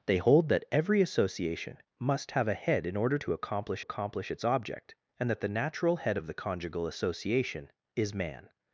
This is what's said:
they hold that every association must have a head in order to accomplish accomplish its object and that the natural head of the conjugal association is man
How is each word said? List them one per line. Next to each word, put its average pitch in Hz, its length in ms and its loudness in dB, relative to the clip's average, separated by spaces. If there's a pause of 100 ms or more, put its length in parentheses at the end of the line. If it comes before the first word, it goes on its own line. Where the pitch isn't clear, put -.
they 98 120 4
hold 143 320 6
that - 220 4
every 190 300 4
association 92 760 0 (220)
must 135 320 -2
have 120 160 0
a 104 60 0
head 95 320 0
in 90 120 -2
order 127 200 2
to - 160 -2
accomplish 104 520 -4
accomplish - 520 -6
its - 140 -4
object - 500 -2 (240)
and 120 120 0
that 107 100 0
the 101 80 0
natural 151 480 0
head 107 200 0
of 78 100 -4
the 78 80 -8
conjugal 87 520 -4
association 92 840 -2 (260)
is 104 160 0
man 80 360 -6 (240)